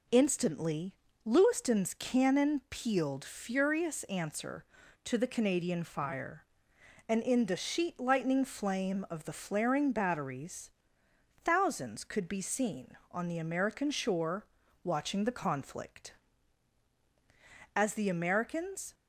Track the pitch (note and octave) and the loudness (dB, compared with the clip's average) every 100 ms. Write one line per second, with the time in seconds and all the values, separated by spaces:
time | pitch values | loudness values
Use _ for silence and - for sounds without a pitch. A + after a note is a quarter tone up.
0 | _ A#3+ D4 - A3 D3 E3 D3+ F#3 _ | _ 6 6 2 -2 0 -2 -2 -6 _
1 | _ _ A3 C4+ A4+ A#4+ - G#3+ F3+ - | _ _ 4 6 6 4 2 2 0 -4
2 | - B3+ C4 C#4 C#4+ D4 _ - A#3 G3 | 0 4 4 4 4 0 _ -6 0 0
3 | D3 C3+ - - - B3+ C#4+ D#4 E4+ - | 0 -4 -10 -14 -4 2 2 2 -2 -4
4 | - F#3+ D#3 - - - - - - _ | -6 -4 -4 -6 -10 -12 -16 -20 -20 _
5 | - A#3 B3 - G#3 F3+ F3 F3 D#3+ - | -2 0 0 2 2 2 0 -2 -4 -6
6 | C#3+ C3+ B2 D3+ _ _ _ _ - - | -4 -6 -8 -12 _ _ _ _ -20 -18
7 | - A3+ B3+ A#3+ G#3 F3+ - - E4+ - | -2 0 2 2 2 -2 -2 -2 -2 -2
8 | B3+ C4+ C4 C4+ C4 - G3+ F#3+ F#3+ G3 | 2 2 2 0 0 -2 -2 -2 -2 -4
9 | F#3+ D#3+ D#3+ - - G3+ A#3 C4+ C#4+ A3+ | -6 -8 -8 -12 -4 0 2 2 2 2
10 | F#3 D#3+ C3+ B2+ E3 - - _ _ _ | 2 0 -2 -8 -10 -12 -16 _ _ _
11 | _ _ _ _ - F4 F#4+ - - G2+ | _ _ _ _ 2 4 2 0 -8 -10
12 | - G#3+ E3+ G3 - - B3+ D3 - - | -4 -4 -4 -6 -6 -2 -2 -4 -12 -20
13 | _ - F3 E3+ E3 E3+ G#3 - D4 C4+ | _ -6 -4 -4 -2 0 0 0 -2 0
14 | - F3 D#3+ F#3+ - _ _ _ F3+ D3+ | 0 0 0 -4 -8 _ _ _ -2 -2
15 | - G3 G#3+ A#3+ F#3+ C#3+ - - - - | -2 -2 -2 -2 -2 -2 -4 -12 -12 -16
16 | - - _ _ _ _ _ _ _ _ | -20 -20 _ _ _ _ _ _ _ _
17 | _ _ _ _ - - - G3 G#3 - | _ _ _ _ -20 -20 -4 0 2 2
18 | G3+ E3+ E3+ G3+ A#3+ D#4+ F#4 F#4+ - _ | 0 0 0 0 0 -6 -6 -10 -12 _